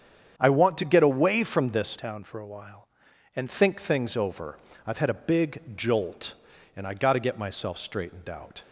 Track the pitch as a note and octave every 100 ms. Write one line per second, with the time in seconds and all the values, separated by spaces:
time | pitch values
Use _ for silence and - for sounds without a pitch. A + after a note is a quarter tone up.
0 | _ - _ _ C3+ C#3 F#3 D#3+ D#3 F3
1 | D3 C3 F3+ G#3+ A3 E3+ C3 A2 G2+ -
2 | A#2 G#2+ F#2+ A2 G#2 G2+ G#2 G2+ _ _
3 | _ _ _ - B2+ - G3 F#3+ - C#3+
4 | A#2 A#2+ G2 E2 D#2 - - - - A2+
5 | D3 A2 - E3 D#3 B2+ - G2+ A2+ A2+
6 | F2 - - - _ - - - G2 G2
7 | C3+ B2+ B2 A2 G2+ - G2 E2+ - G#2+
8 | E2+ F2+ F2 D#2 D2 - -